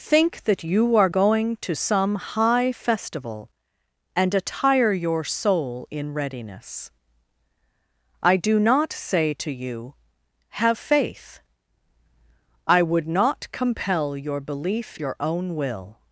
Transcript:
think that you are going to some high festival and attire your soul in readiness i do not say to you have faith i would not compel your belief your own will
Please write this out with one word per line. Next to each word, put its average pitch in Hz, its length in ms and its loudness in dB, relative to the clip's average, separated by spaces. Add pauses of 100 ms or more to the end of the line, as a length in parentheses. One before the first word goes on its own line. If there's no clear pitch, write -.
think 320 400 4
that 202 200 0
you 220 340 2
are 196 120 6
going 220 500 2
to - 180 -4
some 202 400 0
high 240 580 0
festival 123 760 -6 (640)
and 185 180 2
attire 247 600 2
your 165 300 -2
soul 147 680 -2
in 147 220 -6
readiness 131 760 -8 (1300)
i 190 140 6
do 214 220 2
not 262 340 2
say 156 420 -2
to - 160 -6
you 123 440 -6 (560)
have 226 280 0
faith - 640 -2 (1300)
i 180 140 6
would 165 260 0
not 190 440 0
compel 175 680 -2
your 143 240 -4
belief 156 580 -6
your 143 200 -4
own 170 360 -2
will 110 420 -6 (140)